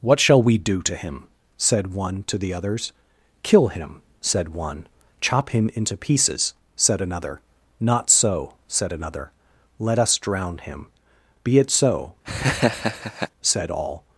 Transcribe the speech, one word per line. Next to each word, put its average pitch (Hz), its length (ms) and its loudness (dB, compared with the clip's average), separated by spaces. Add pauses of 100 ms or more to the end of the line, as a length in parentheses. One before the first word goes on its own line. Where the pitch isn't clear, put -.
"What 127 180 4
shall 139 220 8
we 117 160 6
do 95 240 0
to 87 140 -4
him?" 71 320 -10 (300)
said 98 360 0
one 95 300 -4
to - 140 -4
the 92 160 -4
others. 101 380 -6 (500)
"Kill 165 260 6
him," 87 340 -8 (180)
said 82 300 -2
one. 78 360 -8 (340)
"Chop - 300 0
him 110 240 2
into 107 240 -4
pieces," - 560 -2 (220)
said - 260 0
another. 85 400 -6 (380)
"Not 120 300 0
so," 87 440 2 (140)
said 90 240 -4
another; 78 400 -10 (480)
"let 113 180 0
us 117 200 4
drown 92 420 -4
him." 73 280 -14 (540)
"Be 123 160 4
it 139 120 4
so," 87 440 0 (1300)
said 85 300 -2
all. 76 340 -8 (120)